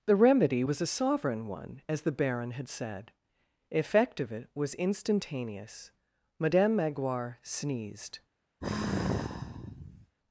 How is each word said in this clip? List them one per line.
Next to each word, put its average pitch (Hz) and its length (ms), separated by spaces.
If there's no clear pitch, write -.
The 214 80
remedy 196 480
was 139 200
a 170 60
sovereign 156 600
one, 104 420
as 156 140
the 160 100
Baron 123 400
had 123 160
said; 110 440
effect 208 500
of 117 120
it 113 220
was 143 200
instantaneous; 143 1160
Madame 185 360
Magloire 135 680
sneezed. 113 800